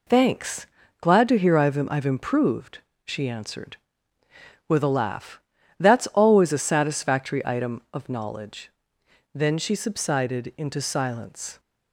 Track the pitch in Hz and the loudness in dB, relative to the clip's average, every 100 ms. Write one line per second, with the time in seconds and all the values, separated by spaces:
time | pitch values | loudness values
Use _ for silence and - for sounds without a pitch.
0 | _ 247 254 127 - - - _ _ _ | _ 2 4 0 -8 -12 -16 _ _ _
1 | 170 196 240 240 180 160 143 139 139 147 | 4 4 4 4 4 4 4 0 -4 -2
2 | 139 131 - 294 220 113 - - _ _ | -2 -4 -2 0 0 -2 -8 -20 _ _
3 | - - 135 117 104 - - - _ _ | -12 -6 -6 -6 -10 -12 -14 -18 _ _
4 | _ _ _ - - _ _ 156 139 135 | _ _ _ -20 -20 _ _ 0 2 0
5 | 107 - - - _ _ _ _ 180 247 | -2 -6 -14 -20 _ _ _ _ 4 4
6 | - - 220 208 165 147 - 156 151 151 | 2 4 6 6 4 0 0 0 0 -4
7 | - 131 - 139 - 123 123 117 _ 143 | -2 -2 -2 -6 -4 -4 -4 -8 _ -14
8 | - 123 107 107 107 - - _ _ _ | -8 -8 -8 -10 -14 -18 -20 _ _ _
9 | _ _ _ 139 151 160 - 208 233 202 | _ _ _ -2 -2 0 -2 -4 -4 -6
10 | - 143 127 127 120 - 147 143 - 147 | -2 -2 -2 -4 -8 -10 -8 -6 -6 -4
11 | 131 120 104 - - - _ _ _ | -4 -6 -12 -14 -16 -16 _ _ _